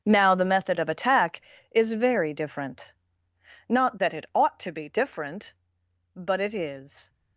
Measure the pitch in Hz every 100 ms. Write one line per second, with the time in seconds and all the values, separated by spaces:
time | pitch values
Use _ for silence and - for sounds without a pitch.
0 | - 208 190 185 185 190 185 170 160 160
1 | 247 262 170 - _ - _ 226 220 220
2 | 247 233 156 147 151 - 139 - - _
3 | _ _ _ _ _ - - 240 254 233
4 | 175 160 - 220 285 _ 185 160 151 -
5 | 269 - 147 185 - _ _ _ _ _
6 | _ 185 180 185 208 214 156 139 135 -
7 | - _ _